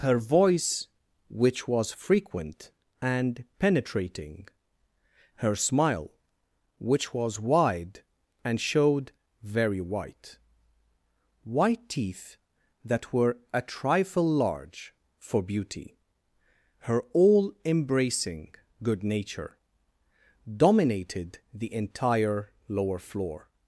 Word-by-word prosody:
Her 130 -3 +4
voice, 170 - +3 0.4
which 125 +4 +1
was 120 -3 0
frequent 135 - -2 0.3
and 125 -1 -1 0.2
penetrating, 95 - -1 0.9
her 105 -1 0
smile, 130 - +1 0.7
which 135 +5 0
was 115 -4 -3
wide 110 - +1 0.4
and 115 -1 -1
showed 145 -3 +3 0.3
very 105 -2 0
white 95 -6 -8 1.0
white 225 - +1
teeth 95 -9 -6 0.5
that 120 -1 -3
were 120 -1 +2
a 125 - 0
trifle 175 +7 +1
large 150 -3 -2 0.2
for - - -2
beauty, 100 +1 -7 0.9
her 120 +1 +1
all 200 +3 +6
embracing 130 - 0 0.3
good 110 -5 -1
nature, 105 -1 -5 0.9
dominated 105 - +2
the 110 +1 -8
entire 105 -1 -1 0.2
lower 100 -3 -2
floor. 95 -5 -8
120 Hz, 90 wpm, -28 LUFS, 105-145 Hz, 1.0 s, all